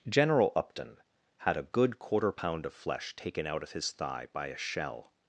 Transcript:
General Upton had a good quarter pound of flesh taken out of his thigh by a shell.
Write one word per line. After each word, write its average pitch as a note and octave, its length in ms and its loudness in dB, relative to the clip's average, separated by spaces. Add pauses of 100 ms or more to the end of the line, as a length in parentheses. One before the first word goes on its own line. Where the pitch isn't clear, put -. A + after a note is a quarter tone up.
General C#3+ 460 6
Upton - 420 -4 (400)
had - 200 0
a C#2+ 60 -4
good A#2+ 360 2
quarter G#2 320 0
pound E2 340 -4
of C#2+ 80 -6
flesh - 440 -6
taken E2 300 -6
out D2+ 160 -4
of - 120 -14
his - 180 -4
thigh C2 400 -6
by C#2+ 140 -6
a C2+ 120 -8
shell. B1 540 -6 (160)